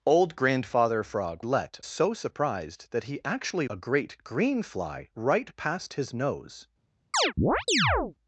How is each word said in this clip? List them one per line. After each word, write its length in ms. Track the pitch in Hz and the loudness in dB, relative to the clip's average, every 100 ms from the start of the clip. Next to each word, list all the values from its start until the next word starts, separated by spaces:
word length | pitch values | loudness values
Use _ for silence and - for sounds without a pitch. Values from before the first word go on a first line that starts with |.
Old 320 | - 165 180 | 6 6 4
Grandfather 680 | - 131 131 120 123 117 113 | 2 2 2 2 4 4 2
Frog 420 | 104 107 87 85 | 0 -2 -2 -4
let 380 | 113 127 76 - | 0 0 0 -12
so 320 | - - 170 | -14 2 2
surprised 720 | 226 135 - 143 98 78 - - | 2 -6 -2 -2 0 -6 -12 -4
that 180 | 120 - | -4 -4
he 100 | 143 | -6
actually 440 | 135 262 - 185 131 | -4 -4 -2 -2 -2
a 60 | 101 | -4
great 420 | 113 139 - - | 0 0 0 -12
green 400 | - 120 247 262 | -6 0 0 0
fly 460 | - 95 82 69 - - | -4 -4 -6 -6 -12 -2
right 400 | 120 185 269 - | 2 2 0 -8
past 380 | 156 180 - | -6 -4 -6
his 180 | - 127 | -6 -4
nose. 560 | 120 143 78 - - - _ _ _ _ - 349 - - 381 - - - 494 247 - | -2 -2 -4 -10 -20 -20 _ _ _ _ 0 0 2 2 0 0 2 2 2 -2 -8